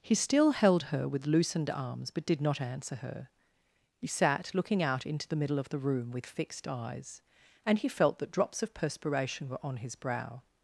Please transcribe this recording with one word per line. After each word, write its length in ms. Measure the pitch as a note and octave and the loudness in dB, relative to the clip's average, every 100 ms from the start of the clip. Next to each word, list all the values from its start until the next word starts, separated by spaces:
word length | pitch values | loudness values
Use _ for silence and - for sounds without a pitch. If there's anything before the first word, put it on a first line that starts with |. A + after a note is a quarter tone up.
He 140 | - | 2
still 360 | A3 - C#4 D4+ | 0 4 6 6
held 320 | C4 G#3 F3 | 8 6 6
her 240 | - C#3 C#3 | 2 -2 0
with 200 | C#3 C#3 | 0 4
loosened 420 | D#3+ E3+ E3+ D3 | 4 4 0 -2
arms 400 | C#3+ B2+ B2 B2+ | -2 -6 -6 -6
but 160 | - D#3 | -6 -2
did 140 | D#3+ | 2
not 200 | D3 C#3 | 2 0
answer 360 | B2+ C3 - B2 | -4 -6 -8 -8
her. 340 | B2 - C3+ _ _ _ _ _ _ _ | -8 -10 -14 _ _ _ _ _ _ _
He 80 | - | -8
sat, 480 | - D#3+ C#3+ - | 2 2 2 -2
looking 280 | D#3+ - G3+ | -4 0 0
out 240 | D3+ C3 - | 2 0 -2
into 220 | D3+ - | -6 -2
the 80 | D#3+ | -2
middle 220 | C#3+ D3 | 0 0
of 120 | C3+ | -2
the 80 | D3 | -2
room 320 | C#3 C3 A#2+ | 0 -2 -2
with 160 | B2 - | -8 -8
fixed 400 | - D#3 - - | -6 -6 -6 -8
eyes, 540 | C3 A#2 B2 C3+ - _ _ _ _ - | -6 -6 -10 -12 -18 _ _ _ _ 0
and 120 | G#3+ | 0
he 100 | C4 | 0
felt 300 | - D3+ - | 4 4 4
that 140 | D3 | -6
drops 300 | - - - | 0 0 0
of 100 | G#3+ | -6
perspiration 800 | - D3+ - D#3 C#3 C3 - C#3 | -2 -4 -2 -2 -2 -2 -6 -8
were 140 | B2+ | -8
on 140 | C#3+ B2+ | -6 -8
his 180 | A#2+ - | -8 -8
brow. 460 | C3+ A#2+ A#2+ B2 _ _ | -6 -6 -6 -14 _ _